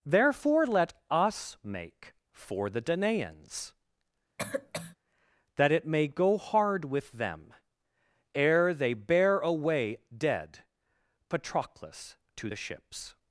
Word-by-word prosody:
Therefore 290 - +5
let 185 - +2 0.2
us 190 +6 +1
make 95 -5 -12 0.2
for 100 +1 -6
the 120 +3 -4
Danaans, 110 - -3 1.8
that 145 +1 +5
it 160 0 +2
may 155 -1 +2
go 185 +8 +3
hard 205 -3 +1
with 140 0 -4
them 95 -10 -7 0.8
ere 165 +5 +5
they 135 -7 0
bear 180 - +4
away 155 -8 0 0.2
dead - - -3 0.6
Patroclus - - -6 0.2
to - - -8
the - - -7
ships." - - -11
155 Hz, 105 wpm, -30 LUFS, 115-195 Hz, 1.8 s, Therefore